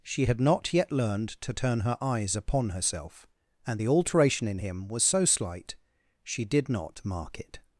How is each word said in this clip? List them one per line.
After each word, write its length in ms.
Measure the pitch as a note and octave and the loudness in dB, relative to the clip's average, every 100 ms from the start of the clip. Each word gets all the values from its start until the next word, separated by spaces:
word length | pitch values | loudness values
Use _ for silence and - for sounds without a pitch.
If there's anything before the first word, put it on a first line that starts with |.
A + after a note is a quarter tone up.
She 220 | - - | -6 0
had 140 | A#2+ A#2 | 2 4
not 320 | C3+ E3+ - | 4 4 2
yet 180 | E3+ E3+ | 0 2
learned 380 | C#3 A2+ G2+ A2 - | 0 0 0 -4 -6
to 120 | - | -8
turn 280 | - B2+ A#2 | -2 0 0
her 160 | G#2+ A#2+ | 0 -2
eyes 340 | C3+ A#2+ G2+ | -2 -2 0
upon 340 | G#2+ - C#3 A2+ | -2 0 0 0
herself, 580 | F2+ - E2+ - - - _ _ _ | -2 -4 -4 -10 -18 -20 _ _ _
and 140 | - A2 | -6 -2
the 120 | A2 | 2
alteration 580 | D#3 F3 E3+ C#3+ - A2 | 2 4 4 4 4 -2
in 120 | F#2+ | -2
him 320 | G2+ F#2 G2 | -4 -6 -8
was 160 | A2+ | 0
so 200 | - F#3+ | 2 4
slight, 520 | F3+ - F#2+ F2+ - - _ _ _ _ | 2 2 -2 -6 -14 -18 _ _ _ _
she 220 | - - | -10 -6
did 240 | G#2+ C#3+ B2+ | 0 0 2
not 360 | A2+ D#2+ - | -4 -4 -8
mark 360 | G2+ F2+ D#2+ - | -6 -6 -8 -12
it. 200 | - - _ | -14 -16 _